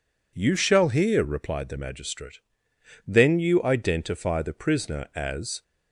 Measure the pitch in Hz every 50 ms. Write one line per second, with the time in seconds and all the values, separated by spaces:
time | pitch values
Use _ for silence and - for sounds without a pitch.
0 | _ _ _ _ _ _ _ - 92 131 190 180 - - 196 196 185 143 110 147
1 | 185 226 220 151 82 71 73 71 - - 80 71 69 65 71 69 67 65 65 -
2 | - - - - 67 67 - - _ _ _ _ _ _ _ _ _ - - -
3 | _ - 98 113 123 147 165 170 170 170 175 175 - 127 135 127 104 98 82 82
4 | 82 - 87 - - 92 82 82 78 80 78 _ - 156 156 139 - - 80 71
5 | 65 - _ 80 71 67 67 71 - - - - _ _ _ _ _ _